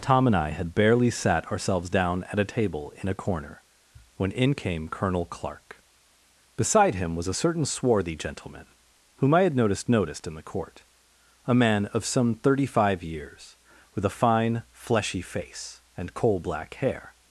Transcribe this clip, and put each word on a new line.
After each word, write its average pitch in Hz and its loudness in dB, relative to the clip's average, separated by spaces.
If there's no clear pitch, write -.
Tom 131 4
and 117 4
I 78 0
had 82 -6
barely 117 4
sat 87 0
ourselves 92 -2
down 90 0
at 104 0
a 104 2
table 82 -4
in 98 -4
a 95 -2
corner, 78 -6
when 95 0
in 127 2
came 82 -6
Colonel 90 -2
Clark. - -12
Beside 190 4
him 85 -2
was 85 -4
a 92 -4
certain 170 0
swarthy 98 0
gentleman 73 -12
whom 139 4
I 180 6
had 170 0
noticed 110 2
noticed 95 0
in 82 -8
the 78 -14
court, - -10
a 131 2
man 110 4
of - -2
some 120 2
thirty 139 2
five 101 2
years, 78 -12
with 98 -2
a 98 2
fine, 113 2
fleshy 101 -2
face - -12
and 87 -8
coal 104 2
black 80 -8
hair. - -6